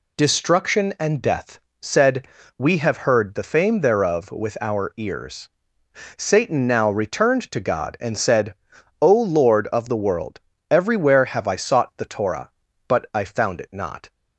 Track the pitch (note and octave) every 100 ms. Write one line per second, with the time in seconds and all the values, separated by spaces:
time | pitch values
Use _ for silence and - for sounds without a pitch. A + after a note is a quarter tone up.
0 | _ - D3 - - F3+ F#3+ - G3+ -
1 | D#3 D3 A2+ E2 - - _ _ - D#3
2 | C3+ B2+ - _ - _ C3+ F3+ D3+ B2+
3 | - B2 G2+ G#2 - D#3 G3 A3+ C#3 G#2
4 | F#2 E2+ F2 - G#2+ - G#2+ G#2 G2 -
5 | G#2+ C#2+ B1+ - - _ _ _ _ -
6 | - - - G#3 A#3 D#3 B2 A#2+ G#2+ G2+
7 | G#2+ - A3+ C4 - A#2 G2 E2 C#2+ -
8 | A#2+ G#2+ - A2+ G#2 - _ - _ _
9 | D#3 A3 A3 D#3 B2 G#2+ G2 A#2+ A#2+ A#2
10 | G2+ E2+ D#2+ - _ _ _ D#3+ F#3 A3+
11 | C#3+ C3+ B2+ B2 G#2 F#2 - B2+ - -
12 | - - G2 D2+ C2 _ _ _ _ B2
13 | - G#2+ G2 - G#2+ F2+ - G2 E2+ -
14 | - _ _